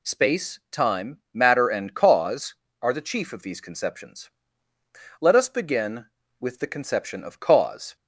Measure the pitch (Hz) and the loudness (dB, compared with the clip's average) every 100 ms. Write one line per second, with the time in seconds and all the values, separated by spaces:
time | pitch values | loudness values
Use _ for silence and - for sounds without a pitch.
0 | - - 127 175 - - _ - 127 95 | -12 0 0 0 -6 -16 _ -2 -2 -2
1 | 107 151 _ 113 123 123 120 104 98 - | -6 -14 _ 2 4 6 2 0 -6 2
2 | 196 101 85 131 - - _ _ 120 139 | 4 6 2 -6 -10 -16 _ _ -4 -4
3 | 147 240 175 110 98 87 - 82 92 - | -6 -8 -6 -10 -12 -12 -14 -6 -6 -8
4 | 60 - - _ _ _ _ _ _ - | -20 -20 -20 _ _ _ _ _ _ -20
5 | - - 160 233 254 254 165 123 107 113 | -20 0 4 4 2 -6 -2 -2 -2 -8
6 | - _ _ _ 127 123 143 147 139 110 | -16 _ _ _ -10 -6 -8 -8 -4 -4
7 | - 95 73 _ - 143 65 52 - - | -4 -12 -14 _ 4 4 4 -8 -18 -18